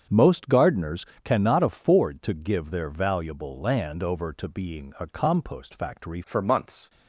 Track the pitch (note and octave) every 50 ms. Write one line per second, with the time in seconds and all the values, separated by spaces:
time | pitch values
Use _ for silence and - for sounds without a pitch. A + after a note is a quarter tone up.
0 | _ _ G2+ G#2+ B2 E3+ F3 - - - C3 B2 C#3+ F#3 D3 G2 D#2+ D2+ D#2+ F2
1 | - - - - _ - B2+ G#2+ G2 A2 C3 F3 E3+ A2+ - - _ - F3 F#3+
2 | B2+ D#2 C#2+ D2 - - F#2+ D#2 D#2 F#2 G#2+ F2 D#2 D2+ F2 F2 E2 D2 D2 D#2+
3 | F#2+ G2 G2 F2+ E2 D#2+ D2+ C#2 D2+ C#2 C2+ C2 E2+ A2+ C3+ B2 F2 D2+ D2+ E2+
4 | F2+ F2 F2+ E2 E2+ D#2+ D2+ - - F2 - G2 F#2+ E2+ E2 D#2 C#2 C#2 - -
5 | F2 D#2 - - - D3+ F3 F3 - - - - - - - - F2 - - -
6 | - E2+ E2 F2+ F2 - - A2 F#2+ G#2 C3 G#2+ - - - - - - _ _
7 | _